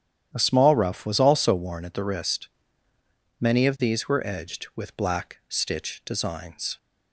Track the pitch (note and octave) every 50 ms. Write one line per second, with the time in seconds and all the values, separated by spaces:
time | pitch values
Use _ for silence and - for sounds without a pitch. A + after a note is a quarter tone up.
0 | _ _ _ _ _ _ - B2 - - - B2+ C3 D3 D#3 A#2+ G2 F2+ F2+ -
1 | - G#2+ G#2 - C3 C#3 D3+ - - - G2 F2+ F2+ F2+ F2 E2+ E2+ F2+ - -
2 | G2 G2+ G2 F2 E2 - - - - _ _ _ _ _ _ _ _ _ _ _
3 | _ _ _ _ _ _ _ _ A#2+ A#2 A#2 B2 B2+ C#3 C3+ - B2+ A2+ A2+ A2
4 | - - C#3+ C#3+ - - G2 F2 D2+ - - - - - _ - G2+ - _ -
5 | G#2 F2+ F2 F2 - _ - _ _ _ - - - - F2 D#2+ - - - -
6 | _ - A2+ - - F#2+ E2 D#2+ E2 E2 - - - - - _ _ _ _ _
7 | _ _